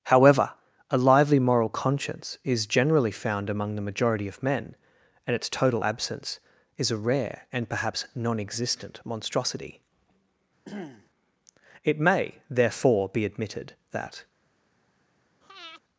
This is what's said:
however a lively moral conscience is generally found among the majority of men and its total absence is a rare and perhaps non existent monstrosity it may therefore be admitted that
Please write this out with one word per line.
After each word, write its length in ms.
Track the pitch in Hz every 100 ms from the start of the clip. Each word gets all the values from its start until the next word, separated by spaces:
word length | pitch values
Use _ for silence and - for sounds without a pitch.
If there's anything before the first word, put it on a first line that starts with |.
however 500 | - 131 135 139 104 - _ _ _
a 80 | 131
lively 420 | 131 135 147 143
moral 300 | 123 120 110
conscience 680 | - 131 139 - - - -
is 220 | 151 120
generally 460 | 107 131 139 160 113
found 380 | - 117 104 101
among 260 | 104 104
the 60 | 107
majority 460 | 101 98 120 107 98
of 160 | -
men 320 | 131 135 - - _ _ _ _
and 100 | -
its 140 | 117 -
total 360 | - 131 117
absence 560 | 107 113 - - - - _ _ _ -
is 140 | 127
a 60 | 110
rare 500 | 110 139 110 - -
and 180 | 127 110
perhaps 360 | 98 110 - -
non 240 | 123 117 113
existent 600 | 101 113 123 - - -
monstrosity 760 | - 113 - 135 123 - 69 - _ _ _ _ _ _ _ _ - 202 160 113 98 _ _ _ _ _ _ -
it 140 | - 151
may 400 | 160 185 - - _
therefore 600 | 123 117 - 135 107 95
be 160 | 113
admitted 500 | 104 - 107 - - - _
that 340 | - - - - _ _ _ _ _ _ _ _ _ _ _ _ 381 330 330 _